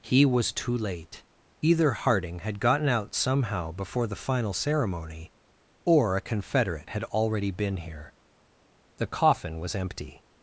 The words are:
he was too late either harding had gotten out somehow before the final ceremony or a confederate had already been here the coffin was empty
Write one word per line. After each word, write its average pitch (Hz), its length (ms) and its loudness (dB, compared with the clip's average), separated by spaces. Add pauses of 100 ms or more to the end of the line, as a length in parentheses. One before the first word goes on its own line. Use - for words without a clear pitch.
he 135 240 4
was 123 260 2
too - 260 -4
late 95 460 -6 (380)
either 160 300 4
harding 87 480 0
had 104 200 -4
gotten 143 300 2
out 110 240 0
somehow 107 580 0
before 98 360 -4
the 101 80 -4
final 120 380 -2
ceremony 87 840 -4 (520)
or 123 320 6
a 95 40 2
confederate 104 720 -2
had 107 140 -4
already 107 460 0
been 98 280 -2
here 80 360 -10 (840)
the 113 80 -2
coffin 127 520 0
was 82 160 -4
empty 92 480 -6 (200)